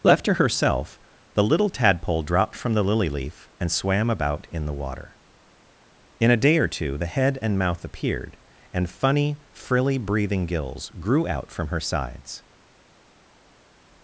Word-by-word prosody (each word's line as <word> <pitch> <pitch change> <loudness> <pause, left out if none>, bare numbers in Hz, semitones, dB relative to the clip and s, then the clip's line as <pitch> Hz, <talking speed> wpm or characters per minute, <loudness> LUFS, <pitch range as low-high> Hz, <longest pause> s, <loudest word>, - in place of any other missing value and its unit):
Left - - +7
to - - +4
herself, - - +1 0.4
the 105 - +5
little 205 - +3
tadpole 85 - +2
dropped 90 +6 +1
from 120 - -2
the 105 -1 +3
lily 105 0 +2
leaf 70 0 -7
and 85 - -2
swam 95 +6 +2
about 75 -9 -2
in 80 -2 -5
the 75 - -4
water. 70 -2 -9 1.0
In 115 +1 +6
a 120 - +6
day 145 +8 +5
or - - +3
two 70 -3 -4
the 85 - -3
head 135 +10 +1
and 105 -4 0
mouth 90 -2 -1
appeared, - - -5 0.4
and 90 -1 -1
funny, 145 - +1
frilly 130 +1 0
breathing 100 -4 -1
gills 80 -7 -5
grew 130 - +1
out 70 -5 -5
from - - -5
her - - -3
sides. 65 -2 -5
95 Hz, 160 wpm, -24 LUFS, 80-120 Hz, 1.0 s, Left